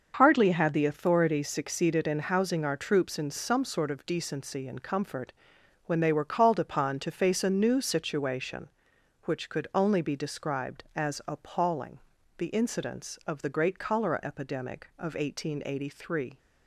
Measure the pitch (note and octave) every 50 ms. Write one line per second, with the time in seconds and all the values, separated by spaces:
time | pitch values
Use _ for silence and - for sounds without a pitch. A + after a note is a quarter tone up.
0 | _ _ - - C4 D4+ D#4+ B3+ G#3+ F#3 F3+ E3 D#3+ D#3 C#3+ D#3 C#3+ C#3+ D3 -
1 | - F#3 F3 E3+ E3 D#3 D#3 C#3+ C#3+ - - - - - - - F3+ E3 D#3 D#3+
2 | D3+ D#3+ D3+ D3+ C#3+ - F#3 F#3 F#3+ F3+ F#3 D#3+ D3+ C#3+ C#3 - - - G#3 F#3+
3 | E3+ - - - D3+ C#3+ - - - - A#3+ C4+ C4 - - F3+ D#3 D3 C#3+ C3
4 | - - F3 E3+ - - D3+ C#3 - - - C#3 C3 C3 B2+ C3 - - F#3+ F#3+
5 | G3+ - - C3 B2 - _ _ _ _ _ _ _ _ _ _ _ - F3 E3
6 | E3 D#3+ D#3 D3+ D3 _ - - A3+ A3+ A3 F3+ E3 - - D#3+ C#3 C#3 C3+ C#3
7 | - E3 - - F#3+ F#3 F#3 - - F#3+ F#3+ G3 G#3 A#3 B3+ C#4 B3+ - - D#3+
8 | - - - D3 C#3 C3 B2+ C3 - - - - - D3 _ _ _ _ _ _
9 | _ _ _ _ _ - D#3+ - - - - D#3+ D3+ - - F#3+ G3 G#3 G#3 F3+
10 | D3+ D#3+ C#3+ C3+ D3 C#3+ - - - D#3+ C#3 C3 B2+ B2+ B2+ - - - _ D#3+
11 | D3+ D3 C#3+ - - - D3+ - - - - - F3 F3+ E3+ C#3 A#2+ - - -
12 | - _ _ _ _ _ _ - F3 - - G#3+ A#3 A#3+ - F3+ C#3+ B2+ B2 B2+
13 | - - - - - - D#3+ C#3 - C#3+ - D#3 D#3 F#3 F#3 _ - - G#3+ A3+
14 | A3 F3+ C#3+ - - D3 - - C#3 - C#3+ C3 B2+ B2+ - - - - _ -
15 | F3+ D#3+ - - D3+ C#3+ - - - E3 D3 C#3+ - - C#3 C3+ C#3 C#3+ - -
16 | - - E3+ D#3 C3 A#2+ C3 _ _ _ _ _ _